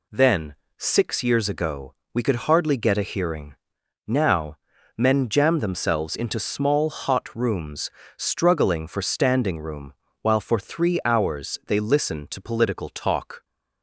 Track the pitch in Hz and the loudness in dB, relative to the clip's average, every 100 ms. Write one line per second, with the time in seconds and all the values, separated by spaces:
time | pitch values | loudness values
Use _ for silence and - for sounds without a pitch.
0 | _ 107 131 92 78 - _ _ - - | _ 2 4 4 -2 -12 _ _ 0 2
1 | - - 120 117 104 87 82 71 65 _ | 2 -2 2 2 2 -2 -2 -4 -10 _
2 | _ 120 120 123 - 165 156 135 110 101 | _ -2 0 0 2 2 4 0 2 0
3 | 98 101 87 80 73 - _ _ _ _ | -2 -4 -4 -4 -10 -18 _ _ _ _
4 | - 127 151 87 78 76 _ _ _ - | -4 0 2 0 -2 -14 _ _ _ 0
5 | 131 139 123 143 151 165 104 90 - 80 | 2 2 2 2 2 2 0 -2 0 0
6 | 80 - 117 113 - - 139 147 156 - | -2 -4 -4 -2 -2 0 0 2 0 -4
7 | - 127 - 113 123 98 76 73 - - | -2 -2 -2 -4 -2 -2 -4 -6 -8 -10
8 | - - - - 175 160 110 82 80 101 | -20 -4 -4 2 2 4 2 2 -2 -4
9 | - - 131 131 104 80 78 73 69 - | -2 0 2 2 0 -4 -6 -8 -12 -16
10 | _ _ 110 110 - 110 - - 175 175 | _ _ 0 0 2 -2 -2 -2 0 0
11 | 120 117 92 73 71 - - 107 107 143 | 0 2 0 -4 -8 -10 -2 -2 2 0
12 | - 78 73 - - 113 113 90 78 - | 2 -4 -6 -10 -6 0 0 0 -8 -4
13 | - 80 - - _ _ _ _ | -2 -2 -4 -20 _ _ _ _